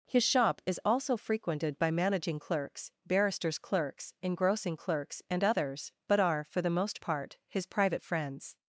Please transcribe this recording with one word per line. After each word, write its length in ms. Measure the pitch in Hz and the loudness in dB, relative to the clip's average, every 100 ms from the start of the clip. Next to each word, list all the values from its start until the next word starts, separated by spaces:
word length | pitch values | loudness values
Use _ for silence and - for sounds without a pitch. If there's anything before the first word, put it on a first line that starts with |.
His 180 | _ 247 | _ 2
shop 380 | - 262 208 - | 4 4 2 2
is 140 | - 180 | -2 0
also 320 | 196 254 - 233 | 2 0 0 -2
frequented 600 | - 180 - 151 156 143 | 0 -2 0 -2 -2 0
by 140 | 160 | 0
managing 480 | 165 180 190 175 151 | 2 2 0 -2 -6
clerks, 540 | - 156 139 - - _ - | -2 -4 -4 -10 -16 _ -2
barristers' 520 | 185 202 - 165 151 | 2 2 0 -4 -4
clerks, 560 | - 185 143 - - _ | -2 -2 -2 -6 -18 _
engrossing 540 | 185 180 185 214 180 165 | -4 2 2 2 -2 -4
clerks, 460 | - 156 143 - _ | -2 -2 -4 -14 _
and 140 | 180 | 0
others; 480 | 202 226 143 139 - _ - | 2 2 -2 -6 -12 _ 0
but 120 | 202 | 2
are, 240 | 185 151 | 4 0
for 180 | 151 180 | -2 -2
the 80 | 170 | 0
most 320 | 170 208 - | 0 -2 -6
part, 380 | - 151 - - _ | -4 -4 -4 -14 _
his 200 | 196 - | -6 -4
private 360 | - 196 160 | 0 0 0
friends. 560 | - 165 147 139 - - _ | -2 -4 -4 -8 -14 -20 _